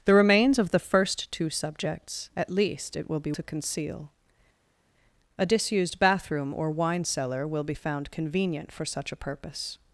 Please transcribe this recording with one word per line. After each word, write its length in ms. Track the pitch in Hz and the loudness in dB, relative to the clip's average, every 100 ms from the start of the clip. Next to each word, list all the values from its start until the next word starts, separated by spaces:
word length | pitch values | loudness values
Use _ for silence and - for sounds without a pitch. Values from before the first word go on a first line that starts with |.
The 100 | - | 8
remains 420 | 202 202 202 254 262 | 8 8 8 6 4
of 140 | 185 | 2
the 80 | 180 | 0
first 520 | - 190 190 - - | 4 2 2 -2 -8
two 200 | - 160 | -4 -4
subjects, 800 | - 156 151 156 165 - - - | -2 -6 -4 -6 -6 -10 -12 -10
at 140 | - - | -6 -2
least, 460 | 185 196 - - | 2 0 -2 -8
it 120 | - - | -8 -4
will 120 | 156 | -4
be 120 | 147 | -2
to 120 | 147 | -6
conceal: 680 | - 156 - - 147 - 147 _ _ _ _ _ _ _ _ _ _ _ _ - | -6 -6 -6 -6 -6 -10 -14 _ _ _ _ _ _ _ _ _ _ _ _ -4
a 80 | |
disused 540 | 185 220 - 202 180 - | 2 2 2 0 0 4
bathroom 560 | 190 190 - 151 139 - | 4 4 -2 -4 -2 -2
or 140 | 156 | -2
wine 340 | 156 165 175 | 0 0 0
cellar 420 | 165 - 131 127 151 | -2 -2 -2 -2 -2
will 180 | 156 | -2
be 100 | 147 | -4
found 380 | 147 160 143 143 | -4 -4 -4 -6
convenient 600 | - 160 180 190 147 - | -6 -2 0 0 -2 -8
for 140 | - | -10
such 260 | 156 - 135 | -6 -6 -8
a 60 | - | -8
purpose. 600 | - 143 160 - - - _ | -10 -10 -10 -10 -12 -12 _